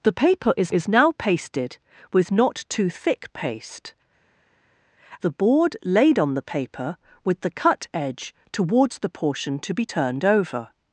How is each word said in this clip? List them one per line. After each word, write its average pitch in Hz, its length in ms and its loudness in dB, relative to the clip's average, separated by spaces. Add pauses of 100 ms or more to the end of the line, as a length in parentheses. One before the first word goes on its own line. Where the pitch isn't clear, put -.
The 214 100 4
paper 320 440 2
is 180 160 0
is 175 160 0
now 247 300 4
pasted 147 580 -2 (380)
with 185 180 2
not 220 380 0
too 196 180 0
thick - 460 -4
paste, - 600 -10 (1200)
the 175 140 -2
board 285 520 2
laid 220 360 4
on 143 160 0
the 135 80 -4
paper 131 560 -8 (260)
with 180 160 0
the 180 80 -4
cut - 460 -2
edge 139 400 -6 (160)
towards 226 480 0
the 190 100 -4
portion 143 520 -4
to - 120 -8
be 226 140 -2
turned 135 400 -2
over. 185 460 0 (240)